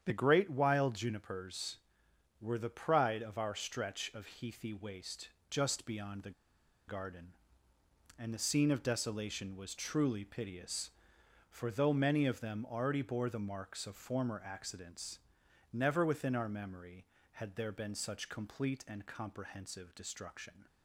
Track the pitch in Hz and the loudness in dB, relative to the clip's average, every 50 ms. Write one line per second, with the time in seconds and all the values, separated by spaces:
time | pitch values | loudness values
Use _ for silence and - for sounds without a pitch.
0 | _ - 113 101 123 135 156 180 202 185 143 127 143 139 143 143 139 135 113 101 | _ 0 2 6 8 10 10 10 8 4 2 4 6 6 6 6 4 4 2 0
1 | 113 120 110 107 - - 98 92 92 92 - - - - - - _ _ _ _ | -2 -2 -2 -4 -6 -6 -6 -6 -6 -8 -8 -6 -6 -6 -8 -10 _ _ _ _
2 | _ _ _ _ _ _ _ _ 107 113 120 113 113 117 - - - - 160 151 | _ _ _ _ _ _ _ _ -2 -2 0 0 0 -4 -6 -4 4 6 8 8
3 | 131 113 110 110 113 110 101 113 110 107 101 - - - - 127 107 98 - - | 8 6 4 0 -4 -4 -2 -2 -2 -2 -2 -4 -6 -4 -2 -2 -2 -2 -2 -6
4 | - - - - - - - - 127 117 107 - - 110 107 98 104 107 95 92 | -8 -6 -8 -10 -14 -14 -10 -8 -8 -8 -6 -6 -6 -6 -6 -6 -8 -8 -8 -8
5 | - - - - - - _ _ _ _ - 143 139 135 - - - - 110 107 | -10 -10 -10 -10 -12 -18 _ _ _ _ 2 2 2 2 2 -2 -2 -6 -4 -4
6 | 101 101 101 98 92 101 92 _ _ _ _ _ _ _ _ _ _ - 107 98 | -4 -6 -8 -8 -10 -12 -14 _ _ _ _ _ _ _ _ _ _ -6 -4 -4
7 | 95 95 90 87 85 90 87 _ _ _ - _ _ _ _ _ _ _ _ _ | -4 -4 -8 -10 -14 -16 -18 _ _ _ -20 _ _ _ _ _ _ _ _ _
8 | _ - - - 120 113 113 104 - - - 147 147 147 143 120 - 127 117 110 | _ -20 -14 -8 -6 -4 -2 -2 -2 2 4 6 6 6 4 2 2 0 2 2
9 | - 117 107 107 107 104 - - 104 98 95 95 98 - - - - - - 156 | 0 -2 -2 -2 -4 -4 -4 -6 -6 -6 -8 -8 -10 -10 -8 -8 -8 -2 2 4
10 | 147 135 113 101 98 - - - 113 98 90 87 - - - - - - _ - | 4 4 2 0 -4 -6 -6 -6 -6 -6 -6 -10 -8 -6 -6 -6 -6 -8 _ -20
11 | - - _ _ - _ - - _ _ - - 123 117 101 135 143 147 147 139 | -20 -20 _ _ -20 _ -20 -20 _ _ -8 -4 -4 -2 2 4 4 6 6 6
12 | 139 139 151 151 143 131 117 - - 110 107 107 120 - 120 113 123 139 143 143 | 6 6 6 6 4 4 2 0 -4 -4 -4 -4 -4 -4 -2 0 2 2 2 0
13 | 135 104 127 120 123 120 117 113 104 101 101 98 95 - - - - 104 98 - | 0 0 0 0 0 0 0 -2 -4 -2 -4 -6 -6 -8 -8 -10 -8 -8 -10 -14
14 | - - 127 131 127 120 107 101 95 98 95 95 - - - 92 90 85 - - | -6 -2 0 0 2 0 -2 -4 -6 -8 -10 -8 -8 -10 -10 -10 -12 -14 -12 -10
15 | - - - - _ _ _ _ _ _ _ - _ _ - 117 131 143 143 175 | -10 -10 -10 -14 _ _ _ _ _ _ _ -20 _ _ 0 4 4 4 6 6
16 | 170 160 139 - - 135 127 120 113 107 104 104 104 101 92 90 87 87 90 92 | 4 4 2 2 2 0 2 2 0 0 -2 -4 -6 -6 -8 -10 -12 -14 -16 -16
17 | - _ _ _ _ _ _ - 117 104 95 - 113 110 104 - 107 104 101 - | -20 _ _ _ _ _ _ -8 -8 -6 -4 -4 -4 -4 -2 -4 -4 -4 -4 -4
18 | - - 104 - - - - - 107 - - - 139 135 135 - - - 107 101 | -4 -6 -6 -6 -8 -8 -6 -8 -8 -8 -4 -2 -2 -2 -2 -4 -8 -10 -10 -10
19 | 98 - - - 113 101 - - 95 - - 98 95 - - 95 90 87 - - | -10 -12 -8 -6 -6 -6 -6 -8 -10 -10 -10 -10 -10 -10 -10 -12 -12 -14 -14 -12
20 | 95 - - - 101 87 - - - - - 92 - - _ _ | -10 -10 -10 -8 -10 -10 -10 -12 -14 -14 -16 -20 -20 -20 _ _